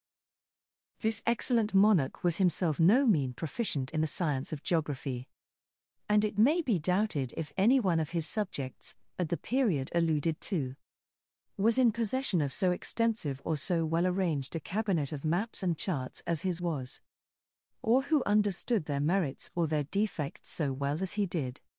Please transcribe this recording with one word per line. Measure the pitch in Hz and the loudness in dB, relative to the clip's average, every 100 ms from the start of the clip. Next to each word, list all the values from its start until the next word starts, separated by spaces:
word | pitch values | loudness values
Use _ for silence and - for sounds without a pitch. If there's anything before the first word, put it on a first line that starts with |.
| _ _ _ _ _ _ _ _ _ _ | _ _ _ _ _ _ _ _ _ _
This | 220 - - | 0 0 0
excellent | 233 - 240 214 | 0 2 2 4
monarch | 190 214 185 135 - | 4 6 4 2 -2
was | 175 - | -2 2
himself | 185 - 170 151 | 2 4 0 4
no | 165 240 277 | 4 4 4
mean | 160 131 | 2 0
proficient | 123 156 - 226 143 131 | -4 -6 -4 -2 -2 -2
in | 156 | -2
the | 156 | -2
science | - 165 135 135 | 0 0 0 -4
of | 143 | -6
geography; | - 170 151 135 139 123 127 _ _ _ _ _ _ _ - | 0 -2 0 -6 -4 -6 -8 _ _ _ _ _ _ _ 0
and | 214 | 2
it | 208 208 | 2 4
may | 240 349 | 4 4
be | 302 185 | 0 0
doubted | 165 185 214 147 127 - | 2 0 0 -2 -4 -4
if | 156 - | -6 0
any | 208 269 | 2 2
one | 196 165 | 2 0
of | 156 | 0
his | 170 160 | -2 0
subjects, | - 208 - 131 _ - - - - | -2 -4 -4 -6 _ -10 -10 -14 -6
at | 170 | -4
the | 165 | -4
period | - 262 240 147 131 170 | -2 0 2 0 0 0
alluded | 165 151 165 160 | 0 0 0 -4
to, | - 175 131 135 _ _ _ _ _ _ _ - | -4 -2 -4 -8 _ _ _ _ _ _ _ -2
was | 208 233 | 0 2
in | 247 | 0
possession | 220 220 262 269 175 | 2 -2 -2 0 0
of | 143 | 0
so | - 185 | 0 0
extensive | 180 - - 233 220 143 135 | 0 -4 0 0 0 -4 -4
or | - 156 | -2 -2
so | - 170 160 | 0 0 0
well | 165 180 | 0 0
arranged | 180 175 147 135 | 0 0 -2 -4
a | 165 | -8
cabinet | - 196 220 170 139 | -4 -4 0 0 0
of | 143 151 | -2 0
maps | 175 226 - | 0 -2 -2
and | 180 160 | -2 -2
charts | - 143 127 - - | -2 -2 -2 -6 -2
as | 165 | -2
his | 185 170 | -2 -2
was, | 175 147 127 - _ _ _ _ _ _ _ _ | -2 -4 -6 -8 _ _ _ _ _ _ _ _
or | - 247 | 2 2
who | 262 302 - | 2 0 4
understood | 208 202 185 - 226 151 | 2 2 -2 0 -2 0
their | 143 147 | 0 2
merits | 196 151 - - | 2 0 -4 -6
or | - 160 | -2 0
their | 156 | 0
defects | 143 196 214 - 139 - - | 0 -2 -2 -2 -6 -4 -4
so | - 143 | -2 -2
well | 131 143 156 | 0 -2 0
as | 185 | -2
he | - 190 | -2 -2
did. | 170 131 127 _ | 0 -2 -6 _